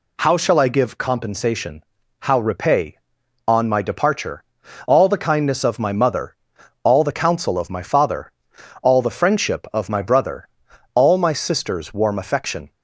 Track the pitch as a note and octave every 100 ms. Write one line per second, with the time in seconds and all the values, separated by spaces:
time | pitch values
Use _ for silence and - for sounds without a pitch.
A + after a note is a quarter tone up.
0 | _ - D3+ F3 - E3 C3+ C3 B2 -
1 | - B2+ A2+ G2+ A#2+ A2 E2+ D#2 _ _
2 | _ _ - C3+ A2 G2+ D#3+ A#2+ D#2 _
3 | _ _ _ _ - A2+ A2+ G#2 G2 G2
4 | D3 - - D2 _ _ - - - C#3+
5 | F#3 G3 E3 D3+ C#3+ C3 B2 A2 G#2+ G2+
6 | B2 F2+ C2 _ _ _ - _ A#2 C3
7 | D3 - E3 F3 - F2+ E2 F2+ F#2 C#3
8 | C#3+ D2+ - _ _ - - - B2+ C3
9 | A2+ - F3+ G#3 - F2+ - A2 G#2 G#2
10 | G2+ C3 A2 C2 - _ _ - _ -
11 | C#3 F#3 E3+ C#3+ - D#3+ - F2+ D#2 G2+
12 | G#2+ G2+ - C#3 - E2+ D2 _